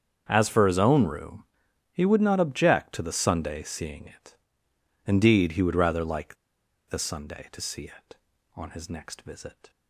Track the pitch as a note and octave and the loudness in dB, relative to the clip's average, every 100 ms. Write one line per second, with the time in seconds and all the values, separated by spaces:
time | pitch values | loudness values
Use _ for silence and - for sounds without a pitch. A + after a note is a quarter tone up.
0 | _ _ - G#2+ G#2+ A2+ G2 F2+ G#2+ D3 | _ _ 0 2 4 4 4 4 4 4
1 | F2 D2 D#2 - _ _ _ _ _ - | 2 -2 -12 -16 _ _ _ _ _ -2
2 | F#3 G#3+ G#3 F#3+ D#3+ B2+ E3+ G#2+ - - | 2 4 2 2 0 2 2 2 -2 -10
3 | E2 - - F2 D#2 D2+ - - D#2+ C#2 | -6 -2 0 0 -2 -8 -12 -10 -10 -10
4 | - - - _ _ _ _ _ _ _ | -18 -20 -20 _ _ _ _ _ _ _
5 | - G2 A2 G#2+ E2+ E2 F2 E2+ F2 E2 | -2 4 6 6 2 0 0 2 0 0
6 | E2 D#2 - - _ _ _ _ _ - | -4 -6 -10 -20 _ _ _ _ _ -8
7 | - - - - - - - - C#2+ - | -8 -10 -12 -16 -16 -14 -12 -12 -16 -18
8 | _ - _ _ _ - E2 D#2+ D#2 E2 | _ -20 _ _ _ -16 -14 -14 -12 -12
9 | - - - D2 - _ _ _ | -12 -18 -16 -16 -16 _ _ _